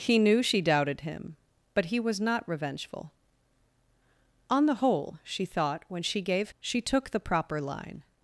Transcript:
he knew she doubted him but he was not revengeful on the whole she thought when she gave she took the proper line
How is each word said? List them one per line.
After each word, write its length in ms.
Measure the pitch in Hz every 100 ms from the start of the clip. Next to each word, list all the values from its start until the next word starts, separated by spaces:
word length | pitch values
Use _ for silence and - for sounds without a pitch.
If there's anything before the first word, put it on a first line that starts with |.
he 160 | - 226
knew 240 | 214 226
she 200 | 254 202
doubted 400 | 165 147 143 139
him 340 | 160 156 - 160 _ _ _
but 100 | -
he 140 | 170 240
was 200 | 226 196
not 280 | 220 233 -
revengeful 640 | 160 147 135 - - 156 _ _ _ _ _ _ _ _ _ _ _ _ _ _
on 160 | 262
the 160 | 302 240
whole 380 | 262 165 - 156
she 240 | - -
thought 400 | 190 - 147 156 -
when 120 | 180
she 220 | 170 208
gave 260 | 190 185 208 -
she 220 | - 240
took 300 | - 269 262
the 80 | 214
proper 400 | - 170 - 151
line 420 | 139 - - - - _